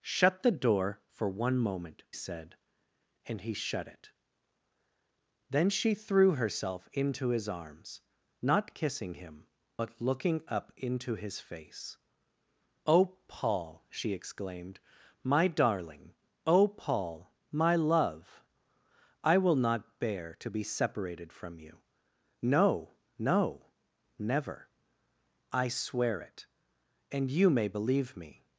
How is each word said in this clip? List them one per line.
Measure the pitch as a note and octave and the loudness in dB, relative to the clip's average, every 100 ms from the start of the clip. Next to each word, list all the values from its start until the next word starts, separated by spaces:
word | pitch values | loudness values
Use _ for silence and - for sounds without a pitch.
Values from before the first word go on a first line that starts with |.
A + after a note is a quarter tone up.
"Shut | - - F#3 F#3 | -6 4 4 6
the | B3+ | 2
door | D#3+ B2 G2+ F#2+ G2+ _ | 4 4 4 2 -4 _
for | - G#2 | -4 -4
one | F#2+ A#2+ B2+ | 0 0 2
moment," | A2 F#2 E2+ D2+ - | 0 -2 -6 -14 -18
said; | - - E2+ D#2+ - _ _ _ _ _ _ | -12 -8 -8 -10 -20 _ _ _ _ _ _
and | - A2 | -10 -8
he | G2+ | -6
shut | G2+ - G2 D#2+ | -6 -4 -6 -6
it. | - - _ _ _ _ _ _ _ _ _ _ _ _ _ _ | -14 -20 _ _ _ _ _ _ _ _ _ _ _ _ _ _
Then | C#3 F#3 | 2 2
she | - A3+ | 2 0
threw | G#3+ - G3 F#3+ | -2 2 6 6
herself | C#3 A2 - G2 F#2 - | 4 -2 -2 -4 -6 -6
into | - C#3 C3 B2+ | -2 -2 -2 0
his | A#2+ G#2 | 0 -2
arms, | F2 D#2 D#2 - - _ _ _ _ | -6 -10 -14 -18 -18 _ _ _ _
not | B2+ F3 G#3 | 2 2 0
kissing | - D3+ - F#2 | -4 -4 -4 -8
him | D#2 F2 D#2 - _ _ - | -10 -12 -16 -20 _ _ -8
but | A2+ - | -8 -2
looking | A#2+ B2+ F3 D#3+ - | -2 0 0 -2 -2
up | G#2+ - | -4 -4
into | - B2 B2+ B2+ | -8 -4 -4 -4
his | G#2+ G#2 - | -4 -6 -10
face. | - E2+ D#2 - - - _ _ _ _ _ _ _ _ - | -12 -14 -14 -16 -16 -18 _ _ _ _ _ _ _ _ 4
"Oh | E3+ F#3 - - | 4 4 -2 -20
Paul," | - B2 G2 D#2+ D#2+ _ | -4 0 0 -2 -14 _
she | - A2+ | -8 -4
exclaimed, | F#2 - - F#2+ F2+ F2 F#2+ _ - - _ | -4 -8 -10 -8 -8 -12 -16 _ -20 -20 _
"my | C3 C#3+ F3+ | 0 2 2
darling! | D#3+ B2 G2 E2 D2 - _ _ _ - | 4 2 2 -6 -14 -20 _ _ _ 2
Oh | F3+ G3+ | 4 4
Paul, | G#3 - A#2 F2 E2 - _ _ | 0 -2 -2 -2 -8 -16 _ _
my | D3 E3 E3+ | 0 2 2
love! | D#3 E3 A2 D#2 - - _ _ _ _ _ _ _ _ | 4 4 2 -2 -18 -20 _ _ _ _ _ _ _ _
I | D#3 F#3 | 2 4
will | F#3 C#3+ | 4 4
not | A#2 A#2 - _ | 2 0 -4 _
bear | A#2 G2 E2 E2 | -4 -4 -8 -10
to | A#2 | -6
be | G#2 | -6
separated | G#2 - A#2+ - F#2 E2+ E2 | -6 -2 -2 -2 -6 -6 -12
from | - F2+ E2 | -12 -12 -12
you. | D#2 - _ _ _ _ _ _ | -16 -20 _ _ _ _ _ _
No, | A#2+ C#3+ F#3+ F#2 D#2 _ _ - | 2 4 4 0 -6 _ _ -4
no; | A#2 F#3+ C#3 - _ _ _ _ _ - | 0 2 0 -4 _ _ _ _ _ -6
never. | G#2 C#3 B2 D2 - _ _ _ _ _ _ _ _ | -2 -2 -4 -12 -16 _ _ _ _ _ _ _ _
I | B2+ B2+ | -2 -2
swear | - - B2 A#2+ F#2+ | -4 -4 0 0 0
it, | - - - _ _ _ _ _ _ | -8 -20 -20 _ _ _ _ _ _
and | C#3 C3+ | -4 -2
you | D3 F#3+ | 4 4
may | C3 G#2 | 4 2
believe | G2 A2+ C3+ B2+ - | -2 0 0 -2 -8
me. | D#2 - _ | -16 -18 _